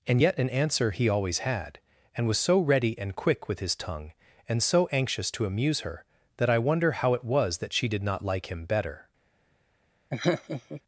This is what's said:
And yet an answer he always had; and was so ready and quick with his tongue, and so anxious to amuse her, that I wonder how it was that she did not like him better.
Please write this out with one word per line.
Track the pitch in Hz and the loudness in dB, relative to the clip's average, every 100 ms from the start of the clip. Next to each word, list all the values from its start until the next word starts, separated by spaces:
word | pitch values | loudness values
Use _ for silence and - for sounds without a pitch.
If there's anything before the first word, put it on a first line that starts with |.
| - | 2
And | 123 | 4
yet | 160 - | 4 4
an | 131 | 0
answer | 127 151 - 117 | 0 0 2 0
he | 92 117 | 2 2
always | 101 95 87 | 2 0 -2
had; | 131 113 76 - _ _ _ | -4 -4 -8 -16 _ _ _
and | - 117 | -4 0
was | 107 | 0
so | - 185 | 2 2
ready | 156 139 117 110 | 4 4 2 -2
and | 101 | -8
quick | - - - - | -2 0 0 -2
with | 98 | -4
his | 90 | -4
tongue, | - - 78 78 - _ _ - | -4 -6 -8 -10 -18 _ _ -4
and | 117 | -2
so | - 175 180 | 4 2 4
anxious | 135 127 - - | 0 -2 -4 -6
to | - | -2
amuse | 104 98 143 151 | -2 0 0 0
her, | 82 80 _ _ _ - | -6 -10 _ _ _ -2
that | 120 | 2
I | 117 | 2
wonder | 123 165 165 | 2 2 0
how | 123 131 | 2 0
it | 123 | 0
was | 113 139 101 85 | 0 0 0 -2
that | 98 | -4
she | - 120 | -2 0
did | 104 | 0
not | 101 98 | 0 -2
like | 98 95 - | -2 -2 -4
him | 85 | -8
better. | 82 107 85 69 - _ _ _ _ _ _ _ _ _ _ - 175 165 - 151 _ 147 | -2 -2 -2 -10 -18 _ _ _ _ _ _ _ _ _ _ -2 0 0 -4 -10 _ -16